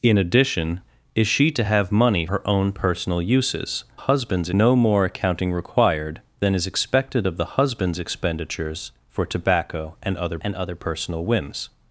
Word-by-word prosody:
In 115 -3 +6
addition, 90 -4 +2 0.3
is 110 -1 +2
she 145 +8 +4
to 130 -6 0
have 105 -3 +1
money 105 -6 +4
her 100 +1 -3
own 100 -1 +2
personal 90 -2 -1
uses, 130 +9 0
husband's 110 - 0
no 110 +6 +5
more 105 -5 +4
accounting 90 0 -2
required 80 -2 0 0.2
than 100 -1 +2
is 90 - 0
expected 130 +4 0
of 95 -3 -2
the - - -1
husband's 105 - 0
expenditures 80 -5 -4 0.2
for - - -2
tobacco 80 0 -1
and 95 -2 -3
other 85 -2 -4
and 100 -2 -4
other 90 -1 -5
personal 80 +1 -5
whims? 100 -11 -2
95 Hz, 155 wpm, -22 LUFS, 85-110 Hz, 0.3 s, In